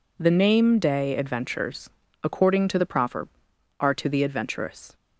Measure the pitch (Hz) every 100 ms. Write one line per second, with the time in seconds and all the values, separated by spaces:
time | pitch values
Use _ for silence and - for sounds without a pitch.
0 | _ - 165 175 202 220 233 226 160 139
1 | 139 - 139 120 123 - - - - _
2 | _ _ 151 - 185 190 190 185 180 139
3 | 123 - - _ _ _ _ _ 139 135
4 | 143 139 139 135 110 - 101 - - _
5 | _